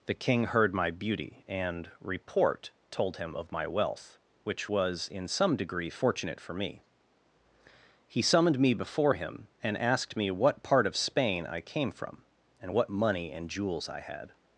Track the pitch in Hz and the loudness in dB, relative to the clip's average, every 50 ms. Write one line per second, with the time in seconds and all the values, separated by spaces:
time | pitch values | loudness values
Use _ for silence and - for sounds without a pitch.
0 | _ - 101 _ - - 127 120 113 98 - 117 110 98 90 95 87 85 82 87 | _ -6 -6 _ 0 2 2 2 2 2 4 4 4 4 2 0 0 0 -2 -4
1 | 104 107 104 85 71 - - - _ - 98 95 92 90 85 85 85 - - _ | -4 -2 -2 -2 -4 -10 -12 -20 _ -8 -6 -4 -2 -4 -4 -6 -10 -12 -16 _
2 | - 95 95 85 _ - - 196 170 82 - - - - _ _ _ _ - - | -8 -8 -8 -8 _ -4 0 2 2 2 2 -2 -10 -20 _ _ _ _ -4 -2
3 | 104 95 85 - 87 82 73 71 85 - 87 82 78 80 85 101 98 69 - - | -2 -2 -2 -6 -8 -6 -6 -6 -6 -4 -4 -4 -4 -2 0 0 0 0 -2 -8
4 | - - - _ _ _ _ _ _ 107 98 - - - 104 101 92 92 90 82 | -12 -20 -20 _ _ _ _ _ _ -4 -4 -4 -2 0 2 2 2 2 0 -4
5 | - - - 95 92 85 - - 196 190 139 101 98 - 90 87 85 80 - - | -6 -8 -6 -8 -6 -4 0 2 2 2 4 0 0 -4 -4 -4 -4 -6 -4 0
6 | 131 123 - - - 87 67 - - - 85 92 101 78 64 - _ _ _ _ | 2 2 2 0 -4 -6 -6 -8 -10 -10 -6 -6 -6 -6 -6 -12 _ _ _ _
7 | _ _ _ _ _ _ _ _ _ _ _ _ _ - - - - _ _ _ | _ _ _ _ _ _ _ _ _ _ _ _ _ -20 -20 -20 -20 _ _ _
8 | _ _ - 127 110 - - 170 165 175 147 123 139 131 120 - 95 - - - | _ _ -2 0 4 6 6 6 6 6 6 6 4 4 4 2 -2 -4 0 2
9 | 147 147 - 85 82 - - - 110 _ _ _ - 110 104 - 117 120 127 120 | 4 4 2 2 -2 -8 -8 -12 -16 _ _ _ -4 -2 0 2 4 2 2 2
10 | - _ - 107 104 95 92 92 113 147 143 - - - 143 131 107 95 - - | 0 _ -2 0 0 0 2 4 4 2 2 2 0 4 4 4 4 2 0 -2
11 | - - _ 147 131 110 92 85 80 - 82 85 - - - 156 143 104 - - | -4 0 _ 0 2 2 0 -2 -4 -6 -8 -10 -10 -6 -4 -2 -2 -2 -4 -6
12 | - - - - _ _ _ _ _ _ _ _ - 90 95 113 - - 98 98 | -10 -10 -10 -18 _ _ _ _ _ _ _ _ -10 -2 0 0 0 0 0 0
13 | 110 110 98 90 85 78 69 82 85 82 - 95 101 98 85 76 - - 71 73 | 2 2 0 0 -4 -6 -8 -8 -8 -8 -6 -4 -2 -2 -2 -4 -6 -8 -10 -10
14 | - - - - - - - _ _ _ _ | -10 -10 -12 -12 -12 -16 -18 _ _ _ _